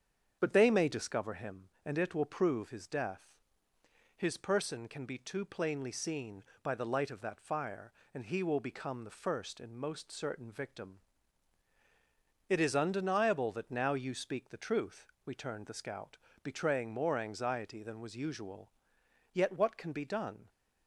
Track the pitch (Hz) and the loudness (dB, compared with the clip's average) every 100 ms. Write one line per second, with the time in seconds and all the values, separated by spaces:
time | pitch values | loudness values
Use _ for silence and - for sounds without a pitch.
0 | _ _ _ _ 175 190 240 208 156 117 | _ _ _ _ 6 10 10 10 6 2
1 | - 120 107 92 107 95 92 _ - 147 | 0 -2 -2 -6 -8 -10 -16 _ -2 0
2 | 180 165 143 - 180 123 101 110 - 147 | 0 0 0 4 4 4 -2 -10 -4 -2
3 | 113 92 - - _ _ _ _ _ _ | 0 -4 -16 -20 _ _ _ _ _ _
4 | _ _ 170 - - 196 - 123 117 151 | _ _ -2 -2 2 2 2 -6 -8 -8
5 | 123 127 - 190 196 - 160 143 127 - | -6 -8 -6 -6 -6 -2 0 0 -4 -4
6 | 165 151 117 98 - - 147 123 117 131 | -4 -4 -6 -12 -16 -8 -4 -2 0 0
7 | 135 110 113 104 - 151 127 101 104 _ | 0 -4 -8 -8 -4 -2 -2 -8 -12 _
8 | _ 139 107 180 175 143 123 - 143 123 | _ -12 -4 -2 2 0 0 -6 -6 -6
9 | 107 - 190 139 - - 117 117 143 156 | -8 -6 -2 -2 -4 -12 -12 -6 -6 -6
10 | - - 147 - 117 107 135 - 95 95 | -12 -6 -6 -6 -10 -8 -8 -8 -12 -14
11 | _ _ _ _ _ _ _ _ _ _ | _ _ _ _ _ _ _ _ _ _
12 | _ _ _ _ _ 185 156 143 165 196 | _ _ _ _ _ 4 4 4 2 2
13 | 190 190 226 160 117 107 - 123 135 139 | 2 4 4 4 0 -2 -4 0 2 0
14 | 127 123 - 127 _ 117 - 226 107 - | -2 -6 -4 -6 _ -12 0 0 0 -10
15 | - _ - 95 139 107 104 - - 98 | -20 _ -12 -8 -6 -6 -8 -8 -8 -8
16 | 107 - _ - 147 - 160 135 113 110 | -10 -18 _ -12 -10 0 2 2 0 -2
17 | 160 131 110 101 120 127 104 110 107 110 | 0 0 -2 -2 -2 -2 -4 -10 -10 -10
18 | 113 117 151 131 98 101 101 _ _ _ | -10 -6 -6 -4 -8 -10 -16 _ _ _
19 | _ _ _ 180 180 170 214 - 165 147 | _ _ _ 2 2 4 2 2 -6 -4
20 | 143 220 147 107 110 _ _ _ | -4 -4 -4 -8 -18 _ _ _